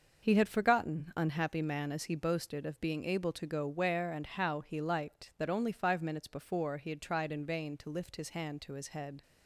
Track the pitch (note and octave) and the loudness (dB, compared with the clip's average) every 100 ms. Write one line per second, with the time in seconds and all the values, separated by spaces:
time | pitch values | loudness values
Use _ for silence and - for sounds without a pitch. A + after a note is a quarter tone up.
0 | _ _ - G3+ G#3+ - - F3+ - D#3 | _ _ 6 6 6 6 6 6 4 -4
1 | D#3 E3+ D#3+ D3 D#3+ D#3+ D#3 D3 C#3+ D3+ | -4 0 0 2 0 0 0 0 -2 -4
2 | - D#3+ E3 E3+ - D3 D3 D3+ E3 D#3 | -2 0 2 2 0 -6 -6 -2 -2 -2
3 | E3+ F#3 F3 - D#3 D#3 C#3+ D3+ F3+ E3+ | 0 0 0 -2 -2 -2 -2 2 2 2
4 | F3 D#3 D3 - F3+ D3 - D#3 D#3 E3+ | 0 -4 -6 -2 0 0 -4 -4 0 0
5 | D3 _ - - - G3 A#3 G3 F3+ F3+ | -2 _ -20 -4 0 2 0 0 2 2
6 | D#3+ D#3 - D3 - F3+ D3+ C#3+ D#3+ D3+ | 0 -4 -6 -12 -4 -2 0 -2 -6 -6
7 | - E3 D#3 D3+ D3 E3 D3+ D3 - D#3 | -2 -2 0 -4 -2 -2 -2 -6 -6 -6
8 | F3 - D3+ F3 D#3 D3 - C#3 C#3+ D3+ | -6 -8 -6 -4 -4 -6 -8 -8 -8 -8
9 | C#3+ C#3+ _ _ | -8 -10 _ _